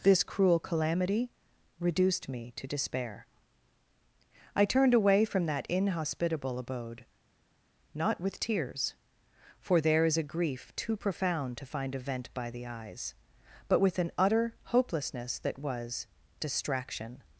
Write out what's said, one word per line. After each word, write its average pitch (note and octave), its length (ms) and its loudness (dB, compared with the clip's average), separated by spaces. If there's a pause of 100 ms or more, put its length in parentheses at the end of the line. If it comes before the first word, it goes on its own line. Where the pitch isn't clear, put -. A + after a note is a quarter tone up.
This F#3+ 200 6
cruel F3+ 340 4
calamity F3+ 720 0 (500)
reduced F3+ 480 2
me B2 280 -8
to - 100 -8
despair. B2+ 640 -6 (1300)
I G3+ 100 4
turned C4 300 4
away G3+ 300 4
from F3+ 200 -2
that D3 240 -4
inhospitable E3 880 -2
abode, A#2+ 480 -8 (880)
not D#3+ 260 -2
with F#3+ 200 -4
tears, - 560 -4 (640)
for F3 220 2
there D#3 260 4
is D3+ 100 2
a D#3+ 60 0
grief D3+ 520 -4
too - 220 -4
profound E3+ 600 -2
to C#3 80 -8
find C3+ 260 -4
a C3+ 60 -4
vent B2+ 340 -4
by A#2+ 160 -4
the A#2+ 160 -8
eyes, A2+ 480 -8 (560)
but - 120 6
with F#3+ 180 4
an E3+ 180 0
utter A3+ 380 4 (120)
hopelessness C#3+ 720 0
that - 200 -2
was A#2+ 480 -6 (320)
distraction! B2+ 840 -6 (160)